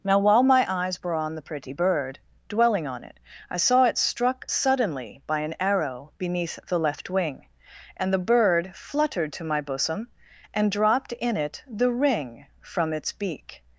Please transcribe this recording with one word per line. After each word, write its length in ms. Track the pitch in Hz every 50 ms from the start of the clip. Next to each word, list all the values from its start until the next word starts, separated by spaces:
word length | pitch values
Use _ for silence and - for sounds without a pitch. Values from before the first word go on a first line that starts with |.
| _
Now, 140 | 196 196
while 240 | 202 202 208 208 233
my 240 | 262 262 262 262 -
eyes 360 | - 190 180 180 185 180 - -
were 100 | 175 170
on 220 | 156 156 156 160
the 80 | 160 -
pretty 300 | - 160 143 - 131
bird, 460 | 143 147 175 190 180 151 131 131 135 - _ _ _ _ _
dwelling 400 | _ 208 214 233 233 220 175 156
on 160 | 139 127 120 -
it, 160 | - - - _ - - - - _
I 60 | -
saw 260 | 170 - - 247 254 262
it 140 | 240 -
struck 520 | - - - - - 240 247 254 _ -
suddenly 760 | - - - - 269 262 247 233 180 147 135 123 104 104 131 _
by 140 | - 156 151
an 160 | 151 156 160 -
arrow 520 | 185 202 202 190 160 135 127 123 139 151 _ _
beneath 400 | 180 175 180 175 175 160 - - _
the 140 | - 180 170
left 280 | 160 151 143 - - -
wing, 380 | 180 190 180 156 131 - - _ _ _ _ - - - - - -
and 180 | - 185 190 190
the 140 | 185 180
bird 480 | 214 233 240 226 196 175 170 170 185 180
fluttered 560 | - - - - 294 302 294 - 190 160 151
to 140 | - - 170
my 160 | 160 156 151
bosom 480 | 147 143 135 135 - - 160 196 233 _ _ _ - - - - - - -
and 160 | 214 208 208
dropped 440 | 202 202 214 214 226 269 - - 240
in 240 | - - 240 226
it 260 | 165 147 151 - - -
the 280 | 277 226 202 247 247 240
ring 540 | 240 277 285 233 160 139 120 117 107 - _ _ _
from 340 | - - - 185 165 160 156
its 200 | 156 - - -
beak. 500 | _ 208 185 151 - _ - - - _ _ -